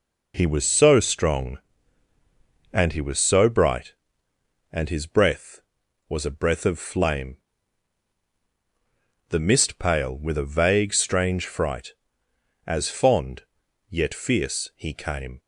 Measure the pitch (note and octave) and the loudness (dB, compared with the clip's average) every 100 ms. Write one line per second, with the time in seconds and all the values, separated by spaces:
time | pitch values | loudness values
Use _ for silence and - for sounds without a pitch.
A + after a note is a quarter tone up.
0 | _ _ _ - F2 D2+ - - D3+ C3+ | _ _ _ -2 0 2 0 6 8 6
1 | - - E2 C#2 B1+ C2+ _ _ _ _ | 4 0 0 0 -4 -10 _ _ _ _
2 | _ _ _ _ _ _ _ - F2 D2+ | _ _ _ _ _ _ _ 0 0 0
3 | C#2 C#2 - F#2+ A2+ A2+ D#2+ B1 - _ | -4 -2 2 4 4 4 2 2 -10 _
4 | _ _ _ _ _ _ _ F2 D#2 E2 | _ _ _ _ _ _ _ -6 -4 -4
5 | D#2 - F#2+ C2+ - - _ _ _ _ | -2 2 2 0 -10 -20 _ _ _ _
6 | _ D#2+ C#2+ C#2 E2 E2 G2+ E2 - F2+ | _ -6 -6 -2 -2 0 -2 -4 -6 -2
7 | E2+ C#2+ C2 C2+ _ _ _ _ _ _ | 0 -2 -6 -14 _ _ _ _ _ _
8 | _ _ _ _ _ _ _ _ _ _ | _ _ _ _ _ _ _ _ _ _
9 | _ _ _ E2+ D#2+ A#2 - - F#2 D#2+ | _ _ _ -2 2 2 2 -2 -2 0
10 | C2 C2 D#2 D2+ C#2+ D2+ F2 G2+ G#2 - | -2 -6 -4 -4 -2 0 2 2 2 -2
11 | - F#2 F#2 F#2 - - D#2 A#1+ - _ | 0 0 0 -2 -6 -4 -4 -4 -14 _
12 | _ _ _ _ _ _ - D#2+ - - | _ _ _ _ _ _ -6 -4 -4 0
13 | C3 G#2 C2 C2 _ _ _ _ _ E2+ | 2 2 -2 -14 _ _ _ _ _ -2
14 | D2+ - - A2+ C2 - - _ D#2+ C#2+ | -2 -4 -2 -2 -2 -6 -12 _ -10 -8
15 | D#2 C#2+ C2 B1+ | -8 -8 -10 -14